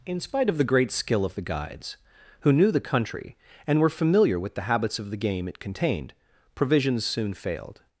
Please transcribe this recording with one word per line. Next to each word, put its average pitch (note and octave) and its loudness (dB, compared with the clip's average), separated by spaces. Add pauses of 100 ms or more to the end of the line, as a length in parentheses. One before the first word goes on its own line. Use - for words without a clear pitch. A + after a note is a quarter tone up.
In F3+ -6
spite C4 0
of E3 -2
the D3 4
great B2+ 4
skill G#2+ 0
of F#2 -6
the G2 -6
guides, D#2 -8 (440)
who D3 4
knew E3+ 6
the D#3+ 2
country, - -4 (300)
and D3+ 2
were D#3 4
familiar E3 2
with F#2+ -6
the G2 -6
habits A2 0
of G2+ -8
the G#2+ -4
game G2 -2
it - -10
contained, F#2+ -4 (400)
provisions C3 2
soon G#2 -4
failed. - -8 (200)